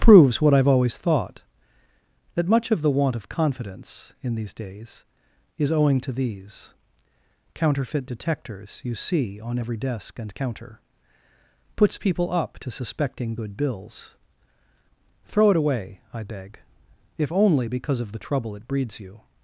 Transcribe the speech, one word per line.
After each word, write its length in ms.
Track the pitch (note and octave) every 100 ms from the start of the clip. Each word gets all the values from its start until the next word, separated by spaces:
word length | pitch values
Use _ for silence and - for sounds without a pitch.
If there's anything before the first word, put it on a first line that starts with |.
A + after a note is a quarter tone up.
Proves 400 | - G3+ C3+ -
what 140 | D3+
I've 120 | C#3 C3+
always 300 | C3 B2 -
thought, 440 | F3 D3 F#2 - _ _ _ _ _ _ _ _ _
that 140 | - F3
much 240 | A3+ -
of 100 | F#3+
the 80 | D3
want 260 | C3+ C#3
of 140 | A#2 -
confidence, 840 | - D#3 C3 G2+ G2 - - - _
in 100 | B2+
these 180 | A2+ G#2+
days, 540 | - G2 G2 A2+ - _ _ _ _ _ -
is 120 | C#3+
owing 300 | D#3 D3+ C3+
to 100 | C3
these 640 | A#2+ C3 G2 G2+ - - _ _ _ _ _ _ _ _
Counterfeit 540 | - D#3+ C3+ C3 D3 B2+
Detectors 760 | A#2+ - D#3 - G2+ G2+ -
you 120 | B2
see 440 | A2+ - E3+ A2 G2+
on 200 | A#2 B2
every 200 | A#2 A2+
desk 400 | C3 A2+ - -
and 160 | G#2+
counter. 440 | - C3 A2 A2+ A2 _ _ _ _ _ _ _ _ _
Puts 220 | - G#3 -
people 340 | G3+ F3 F3
up 280 | F3+ A#2+ -
to 100 | B2+
suspecting 640 | - B2 - C#3 - A#2
good 240 | A2+ G#2+ G2+
bills. 600 | C#3+ G2+ G2 - - _ _ _ _ _ _ _ _ _ _ _ -
Throw 220 | G#3 G#3+
it 60 | F3
away, 440 | D3 B2 F#2+ G2 _
I 120 | A#2
beg, 340 | G#2 G#2 F#2+ - _ _ _ _ _ -
if 160 | D3
only 340 | F3+ G#3 D3
because 360 | A#2 B2 - B2+
of 100 | A2
the 80 | G#2
trouble 380 | - C#3 A2+ G#2
it 100 | -
breeds 320 | C#3 B2 -
you." 220 | F#2+ G#2 _ _